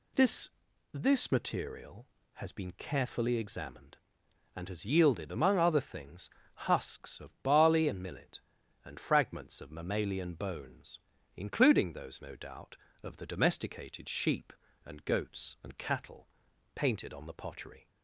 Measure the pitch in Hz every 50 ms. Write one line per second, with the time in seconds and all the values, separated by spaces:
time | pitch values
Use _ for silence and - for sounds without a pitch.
0 | _ _ _ - 262 240 - - - - _ _ _ _ _ _ _ _ - 139
1 | 156 262 285 262 - - 139 120 - - - 92 78 69 65 65 64 71 76 101
2 | - _ _ _ _ _ _ - - - - - 92 90 - - - - 147 139
3 | 127 - - - 117 120 123 117 110 101 - - 78 69 62 - 69 71 - _
4 | _ _ _ _ _ _ _ _ _ _ _ 90 90 - 92 85 - 101 139 170
5 | 165 147 120 87 80 71 90 110 147 190 202 185 170 175 156 147 - - - 98
6 | 80 - 78 90 - - _ - _ _ _ - - - 180 156 - - - -
7 | - - - - 76 - _ _ _ 131 143 151 160 160 160 160 160 151 104 92
8 | 92 90 71 65 67 _ - - _ _ _ _ _ _ _ _ _ 73 73 73
9 | - - 151 147 139 - - 76 67 - - - 73 71 73 82 82 90 101 107
10 | 107 101 98 95 92 90 85 82 101 98 90 76 67 65 76 - - - - -
11 | _ _ _ _ _ _ _ - 92 104 - - 240 294 269 156 101 87 73 73
12 | 69 67 - - 71 69 69 69 - 69 65 67 - _ - _ _ _ _ _
13 | - - 76 - 85 73 87 90 117 175 - - - - - - 71 67 - -
14 | 67 - - - - 165 127 71 - - - _ _ _ _ _ _ - 78 76
15 | _ - 120 98 78 - - - - - - _ - 76 - - - - 143 -
16 | - - - - - _ _ _ _ _ _ _ _ _ _ - 143 135 110 -
17 | - 65 73 73 76 78 - - - 87 73 - - - - - _ _ _ _